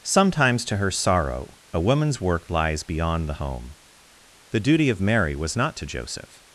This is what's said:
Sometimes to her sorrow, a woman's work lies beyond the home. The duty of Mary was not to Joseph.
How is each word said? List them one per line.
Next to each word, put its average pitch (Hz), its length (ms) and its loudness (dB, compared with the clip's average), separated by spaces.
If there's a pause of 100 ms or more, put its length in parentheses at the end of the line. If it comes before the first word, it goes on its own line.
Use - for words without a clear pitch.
Sometimes 147 600 2
to 104 120 -2
her 98 120 0
sorrow, 76 680 0 (120)
a 87 80 -2
woman's 139 400 2
work 87 300 0
lies 80 320 0
beyond 82 480 -2
the 73 60 -6
home. 67 420 -8 (760)
The 113 100 0
duty 147 280 4
of 95 140 0
Mary 98 340 2
was 76 220 -4
not 127 220 -2
to - 80 -10
Joseph. - 560 -12 (120)